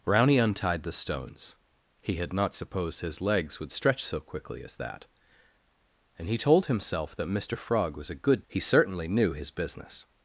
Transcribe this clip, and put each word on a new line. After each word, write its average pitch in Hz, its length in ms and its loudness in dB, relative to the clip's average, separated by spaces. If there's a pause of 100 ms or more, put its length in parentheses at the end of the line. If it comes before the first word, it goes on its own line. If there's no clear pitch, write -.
Brownie 123 360 6
untied 98 420 2
the 85 100 -6
stones. - 640 -6 (440)
He 98 160 -4
had 85 180 -4
not 95 220 0
supposed - 460 -4
his 82 200 -4
legs 92 380 0
would 76 120 -8
stretch - 320 0
so - 160 -2
quickly - 440 -10
as - 140 -12
that. - 280 -10 (1120)
And 85 120 -8
he 117 80 0
told 160 300 6
himself 95 500 -2
that 82 100 -2
Mister 98 300 -2
Frog 92 400 0
was 76 120 -8
a 85 140 -8
good. 131 240 4
He 98 120 -2
certainly 92 480 2
knew 101 240 4
his 71 180 -6
business. - 560 -8 (200)